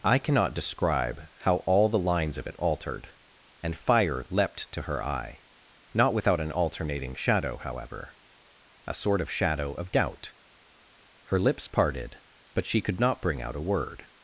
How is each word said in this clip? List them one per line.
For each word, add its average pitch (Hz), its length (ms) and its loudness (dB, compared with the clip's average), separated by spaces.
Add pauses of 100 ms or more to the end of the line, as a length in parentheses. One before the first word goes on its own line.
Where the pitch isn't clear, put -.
I 110 140 4
cannot 113 380 2
describe 73 720 0 (140)
how 92 160 4
all 98 300 4
the 107 120 2
lines 87 400 0
of - 80 -8
it - 100 -10
altered; 76 520 -2 (520)
and 82 160 -4
fire 90 520 2
leapt - 420 0
to - 120 -6
her 71 200 -4
eye, 60 380 -6 (520)
not 117 200 4
without 101 260 2
an 78 120 -2
alternating 73 640 -2
shadow 78 440 0
however, 58 600 -10 (680)
a - 80 -6
sort 101 260 2
of 80 100 -2
shadow 76 440 0
of 90 180 -8
doubt; 101 400 -2 (920)
her 95 140 0
lips 117 300 0
parted, 73 480 0 (380)
but 95 100 0
she - 160 0
could 95 180 -2
not 123 220 0
bring 73 220 -2
out 58 140 -6
a 73 40 -6
word. 85 460 -4 (180)